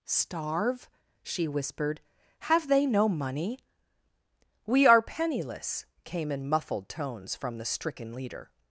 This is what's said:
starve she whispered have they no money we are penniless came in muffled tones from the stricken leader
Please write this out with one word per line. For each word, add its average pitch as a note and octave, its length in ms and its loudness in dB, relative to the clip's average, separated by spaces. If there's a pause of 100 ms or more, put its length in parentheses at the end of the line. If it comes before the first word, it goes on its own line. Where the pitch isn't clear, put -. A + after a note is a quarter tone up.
starve F3 840 -2 (340)
she - 240 -2
whispered D3 540 -2 (400)
have D#4+ 260 2
they C#4 180 4
no A3 240 4
money D#3 500 -2 (1040)
we C4+ 220 4
are A#3 140 10
penniless A3+ 840 -4 (180)
came D#3 280 -4
in C3+ 180 -4
muffled C3+ 400 -2
tones A#2+ 460 -8
from A#2+ 220 -6
the A2 80 -8
stricken A#2 480 -6
leader A#2+ 380 -10 (180)